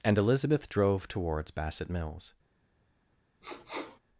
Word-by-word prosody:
And 105 Hz, -2 st, +5 dB
Elizabeth 135 Hz, +7 st, +4 dB
drove 100 Hz, -1 st, +2 dB
towards 85 Hz, -2 st, -3 dB
Bassett 75 Hz, 0 st, -4 dB
Mills. 90 Hz, +1 st, -6 dB
95 Hz, 85 wpm, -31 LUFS, 85-105 Hz, -, And